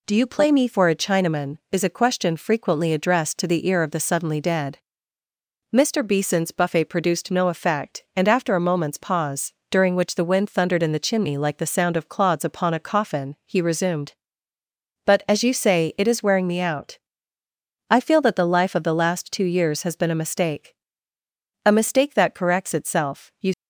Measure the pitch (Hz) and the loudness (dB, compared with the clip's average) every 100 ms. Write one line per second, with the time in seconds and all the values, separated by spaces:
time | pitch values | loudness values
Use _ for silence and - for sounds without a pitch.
0 | - 208 254 - 302 277 247 - 180 160 | 0 0 0 2 2 4 2 2 2 2
1 | - 190 180 156 139 151 _ 190 185 - | 0 0 0 -2 -6 -10 _ -2 -2 0
2 | 240 - 180 165 - 226 - 156 165 156 | -2 0 -2 -2 -2 -2 0 0 0 0
3 | 180 175 151 - 170 170 - 185 156 160 | 0 0 0 -6 -2 0 0 0 -2 -4
4 | - 170 165 151 160 165 139 - _ _ | -2 -2 -2 -2 -2 -2 -4 -10 _ _
5 | _ _ _ _ _ _ _ 226 294 311 | _ _ _ _ _ _ _ 2 2 0
6 | 208 202 196 175 165 - 180 170 156 175 | 0 0 2 -2 -2 -2 0 0 0 0
7 | 170 170 - 185 185 165 180 147 135 - | 0 -2 -2 0 0 0 -2 -2 -6 -16
8 | _ - 190 240 - 185 175 180 151 - | _ 0 2 2 0 0 2 0 -2 -6
9 | - 180 151 139 - _ _ 190 185 180 | -4 -2 -2 -6 -10 _ _ 2 2 2
10 | 175 - 170 190 208 - 180 175 160 151 | -2 -2 0 0 0 -2 0 0 0 -2
11 | - 226 165 143 147 - 160 - 175 170 | -2 -2 0 0 -2 -2 -4 0 0 -2
12 | - - 190 156 165 - 175 160 - 208 | -6 0 0 2 -4 -2 -2 -2 -2 -4
13 | 214 143 135 143 _ 190 170 160 185 156 | -2 -6 -6 -12 _ -2 0 0 -2 -2
14 | 143 _ _ _ _ _ _ _ _ _ | -6 _ _ _ _ _ _ _ _ _
15 | - 202 - 208 247 262 220 175 160 - | 2 2 4 0 2 2 2 2 0 0
16 | 202 233 208 190 180 175 180 151 - - | 0 2 2 2 0 -2 -2 -4 -10 -20
17 | _ _ _ _ _ _ _ _ _ 233 | _ _ _ _ _ _ _ _ _ 0
18 | - 311 269 185 175 175 190 175 165 160 | 4 2 4 2 0 2 0 -2 -2 0
19 | 170 180 - - 185 175 165 151 175 - | 0 -2 -8 -4 -2 0 0 -2 -6 -2
20 | 170 160 160 - 170 147 - _ _ _ | -2 -2 -4 -2 -2 -4 -14 _ _ _
21 | _ _ _ _ _ _ 214 208 220 262 | _ _ _ _ _ _ 2 2 2 0
22 | 285 - 175 - 175 180 - 160 - 170 | 2 2 0 0 -2 0 -2 -6 -2 -2
23 | 143 - - _ 190 185 | -4 -8 -18 _ -8 -8